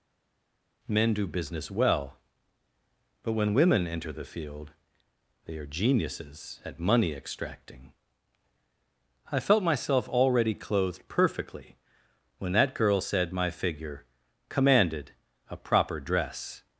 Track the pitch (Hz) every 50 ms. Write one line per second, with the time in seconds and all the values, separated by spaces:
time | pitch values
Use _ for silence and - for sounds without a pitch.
0 | _ _ _ _ _ _ _ _ _ _ _ _ _ _ _ _ _ - 107 107
1 | 113 113 107 104 101 85 80 90 82 - 85 80 78 - 98 101 127 120 87 76
2 | 69 69 - _ _ _ _ _ _ _ _ _ _ _ _ _ _ _ _ _
3 | _ _ _ _ _ 117 113 110 107 104 104 123 165 185 139 98 90 85 82 85
4 | 78 80 73 78 71 - - 87 78 73 73 73 76 - - _ _ _ _ _
5 | _ _ _ _ _ _ _ _ _ - 80 78 76 71 71 78 101 123 139 110
6 | 80 69 - - 73 71 73 - - - - - - 82 - - 85 95 113 120
7 | 101 82 73 67 - - - - 71 69 69 - _ - - 65 65 69 _ _
8 | _ _ _ _ _ _ _ _ _ _ _ _ _ _ _ _ _ _ _ _
9 | _ _ _ _ _ - - 131 - - 208 220 185 170 151 127 - - 139 127
10 | 110 - 131 123 131 131 123 123 113 113 104 - - - 107 98 95 92 87 -
11 | - _ - - 185 165 - - 78 - - 73 - - - _ _ _ _ _
12 | _ _ _ _ _ _ _ _ 98 90 92 107 131 135 - - 113 104 101 95
13 | - - - 95 90 85 92 92 90 87 85 - - 90 80 76 80 76 73 71
14 | - _ _ _ _ _ _ _ _ _ - 139 135 139 135 120 95 80 78 76
15 | 69 - _ _ _ _ _ _ _ _ 95 - _ - 110 98 85 - 85 76
16 | 69 73 90 87 78 - - - - - - - _ _ _